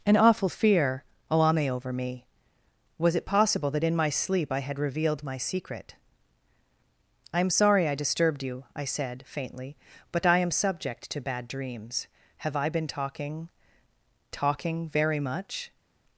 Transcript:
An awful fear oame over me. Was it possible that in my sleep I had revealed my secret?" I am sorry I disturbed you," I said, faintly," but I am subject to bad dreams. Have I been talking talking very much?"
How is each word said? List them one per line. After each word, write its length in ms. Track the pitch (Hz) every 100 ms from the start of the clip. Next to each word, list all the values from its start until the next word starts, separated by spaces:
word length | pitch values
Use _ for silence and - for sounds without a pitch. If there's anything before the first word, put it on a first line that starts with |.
An 140 | - 208
awful 320 | 226 220 190
fear 540 | - 220 185 139 131 _ _ _
oame 400 | 160 160 160 143
over 240 | 127 127
me. 320 | 127 127 127 _ _ _ _ _ _ _ -
Was 180 | 170
it 100 | 165
possible 440 | - 202 214 160 143
that 140 | 147
in 120 | 165
my 140 | 165 156
sleep 420 | - - 190 151
I 100 | 135
had 200 | 135 139
revealed 440 | 147 135 156 147
my 120 | 143 131
secret?" 600 | - 185 - 113 - - _ _ _ _ _ _ _ _ _ _ _ _ -
I 80 | 175
am 80 | 185
sorry 360 | - 208 202 160
I 80 |
disturbed 480 | 143 143 - 165 143
you," 220 | 135 127 -
I 120 | - 139
said, 380 | - 131 127
faintly," 520 | - - 127 127 131 - _ - _
but 140 | 170 175
I 120 | 175
am 120 | 175
subject 640 | - 196 170 131 120 -
to 80 | 147
bad 280 | 131 123 120
dreams. 600 | 135 131 120 113 - - _ _ _
Have 180 | 156
I 140 | 143 147
been 180 | 160 156
talking 640 | - 139 - 147 156 165 _ _ _ _ _ _ _ _
talking 560 | - 143 143 165 165 165
very 320 | 151 156 151
much?" 520 | 139 147 196 - - _ _ _ _